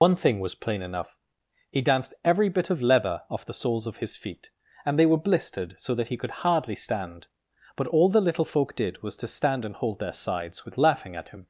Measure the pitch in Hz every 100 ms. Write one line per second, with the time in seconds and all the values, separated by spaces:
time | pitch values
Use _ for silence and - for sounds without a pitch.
0 | 175 180 147 104 92 - - 104 90 90
1 | - _ _ _ _ _ _ 135 131 131
2 | - - 170 175 208 185 175 165 120 127
3 | 98 85 - - - - 123 113 110 -
4 | 110 - 104 87 - _ _ _ - 147
5 | 165 160 196 180 - - 87 - - 120
6 | 117 123 120 - 175 170 120 101 - 110
7 | 87 87 - _ _ _ _ - 135 156
8 | 185 214 180 160 160 151 139 - 101 -
9 | 107 - 117 - 143 135 110 104 117 101
10 | 92 - - 90 85 - - 127 156 139
11 | 95 87 - 98